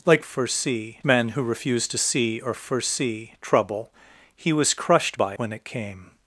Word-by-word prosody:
Like 160 -3 +6
foresee 120 -4 -3
men 125 -5 +4
who 140 +5 -3
refuse 115 0 -1
to - - -4
see 115 -4 +2
or 120 -3 -4
foresee 115 -3 -3
trouble, - - 0 0.4
he 165 - -1
was 150 -2 +4
crushed 170 -3 +3
by 100 - 0
when 110 0 -5
it 110 - -13
came. 100 -7 -10
120 Hz, 165 wpm, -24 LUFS, 110-135 Hz, 0.4 s, Like